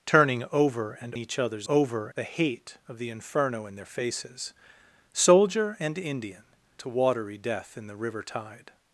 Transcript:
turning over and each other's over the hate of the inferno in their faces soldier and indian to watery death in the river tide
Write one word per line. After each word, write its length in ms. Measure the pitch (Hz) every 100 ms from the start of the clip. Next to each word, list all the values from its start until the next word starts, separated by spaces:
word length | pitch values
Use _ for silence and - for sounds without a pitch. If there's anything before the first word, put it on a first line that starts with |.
turning 380 | - 160 143 123 127
over 420 | 147 147 117 107
and 220 | 110 120 117
each 220 | 113 -
other's 280 | 117 107 104
over 420 | 147 135 117 107
the 80 | -
hate 540 | 113 - 160 117 - - -
of 100 | 117
the 120 | 120
inferno 560 | 113 - 156 139 117
in 100 | 104
their 100 | 98
faces 680 | 92 - 123 - - 120 - _ - - _ _ _
soldier 640 | - - 180 202 220 208 214
and 180 | 151 156
indian 460 | 170 135 107 90 _ _ _ -
to 100 | 131
watery 500 | 120 131 117 104 104
death 380 | 117 104 - -
in 100 | 107
the 100 | 104
river 260 | 113 107
tide 500 | - 120 107 113 - _ _